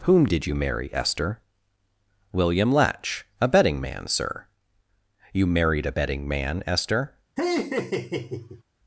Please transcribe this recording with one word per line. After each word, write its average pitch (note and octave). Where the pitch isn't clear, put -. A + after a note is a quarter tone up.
"Whom F3
did E2+
you D2
marry, C2+
Esther?" G#2
"William F#2
Latch, -
a B2
betting B2+
man, G1+
sir." -
"You F#2+
married E2
a C#2+
betting C#2+
man, C#2+
Esther? A2